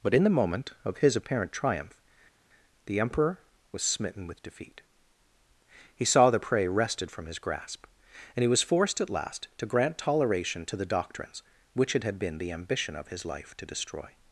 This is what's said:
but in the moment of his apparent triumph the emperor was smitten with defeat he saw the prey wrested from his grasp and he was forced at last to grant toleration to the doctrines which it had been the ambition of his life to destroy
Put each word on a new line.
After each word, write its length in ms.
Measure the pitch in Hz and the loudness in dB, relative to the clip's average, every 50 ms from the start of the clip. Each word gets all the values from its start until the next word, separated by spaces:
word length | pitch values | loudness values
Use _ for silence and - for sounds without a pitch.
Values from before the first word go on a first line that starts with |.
| - | 2
but 100 | 101 - | 4 4
in 100 | 143 190 | 6 6
the 60 | 214 | 6
moment 420 | 190 143 104 87 85 107 147 - - _ - | 4 4 4 2 0 -2 -4 -10 -16 _ -8
of 140 | - 92 | -8 -2
his 180 | - - 143 113 | 4 4 4 4
apparent 360 | 110 - - 139 120 92 82 | 4 -2 -2 -2 -2 -2 -4
triumph 440 | - - - 135 101 76 71 - - _ _ _ _ _ - - _ _ _ _ _ _ _ _ _ _ _ | -4 -2 -2 -2 -2 -2 -6 -12 -18 _ _ _ _ _ -20 -20 _ _ _ _ _ _ _ _ _ _ _
the 140 | - 101 101 | -4 0 0
emperor 420 | 110 120 - - 151 160 190 - _ _ _ _ _ _ | 0 0 2 2 0 0 0 -6 _ _ _ _ _ _
was 120 | - - | -8 -4
smitten 440 | - - - - 107 - - 101 90 | -2 -2 -2 -2 -4 -6 -6 -8 -10
with 160 | 85 85 - | -10 -10 -12
defeat 380 | - 85 - - 82 - _ - _ _ _ _ _ _ _ _ _ _ _ _ _ _ _ _ _ _ - - - - _ | -14 -16 -14 -14 -18 -16 _ -20 _ _ _ _ _ _ _ _ _ _ _ _ _ _ _ _ _ _ -20 -20 -20 -20 _
he 100 | _ 120 | _ 0
saw 260 | - - 139 123 127 | 4 8 8 8 8
the 80 | 113 101 | 6 2
prey 280 | - - 123 107 95 | 0 2 2 2 2
wrested 440 | 90 92 104 113 110 - - 92 87 | 2 2 2 2 0 -2 -6 -8 -8
from 160 | - - 82 | -8 -12 -12
his 120 | 80 82 - | -10 -12 -8
grasp 460 | - 92 78 73 - - - - - - _ _ _ _ - - - - - | -6 -6 -6 -6 -8 -12 -14 -16 -16 -20 _ _ _ _ -20 -20 -20 -8 -2
and 60 | 123 | 0
he 60 | 123 120 | 2 4
was 140 | 123 117 | 4 2
forced 380 | - - 170 170 202 196 - - | 4 2 4 4 4 2 0 -4
at 80 | 196 - | -4 -2
last 400 | 101 80 - - - - - - _ | -2 -4 -4 -6 -10 -12 -14 -16 _
to 100 | - 117 | -10 -6
grant 320 | 104 123 120 127 156 160 - | 0 2 2 2 2 -2 -2
toleration 680 | - 147 147 156 139 117 101 90 87 - - 87 82 | 0 2 2 4 4 4 2 0 0 -4 -6 -8 -8
to 100 | - - | -8 -6
the 80 | 95 95 | -6 -2
doctrines 580 | 87 - 90 87 - - - - - - - _ _ _ _ _ _ _ | 0 0 0 0 -2 -10 -12 -12 -12 -14 -20 _ _ _ _ _ _ _
which 200 | 123 131 - - | 0 0 2 2
it 80 | 135 | 0
had 160 | 110 110 98 95 | 0 -2 -4 -2
been 200 | 98 87 78 80 | -4 -4 -4 -4
the 140 | 87 87 | -6 -6
ambition 420 | 85 82 90 - 131 - - - 78 | -6 -8 -4 -4 -2 -2 -2 -6 -8
of 140 | 76 73 - | -10 -10 -10
his 160 | 90 87 - | -10 -10 -8
life 300 | 85 71 71 - - - | -8 -8 -8 -12 -16 -16
to 80 | - - | -16 -14
destroy 480 | 78 69 - - - - 78 - - - _ _ _ | -12 -8 -10 -8 -8 -10 -12 -12 -12 -20 _ _ _